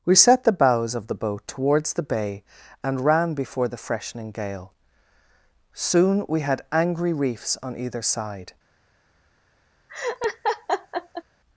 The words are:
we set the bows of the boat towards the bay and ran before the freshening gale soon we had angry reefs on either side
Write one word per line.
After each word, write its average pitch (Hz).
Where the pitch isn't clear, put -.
we 185
set 247
the 220
bows 123
of 110
the 107
boat 104
towards 143
the 170
bay 104
and 135
ran 160
before 127
the 113
freshening 110
gale 98
soon 190
we 160
had 139
angry 170
reefs 135
on 127
either 123
side 104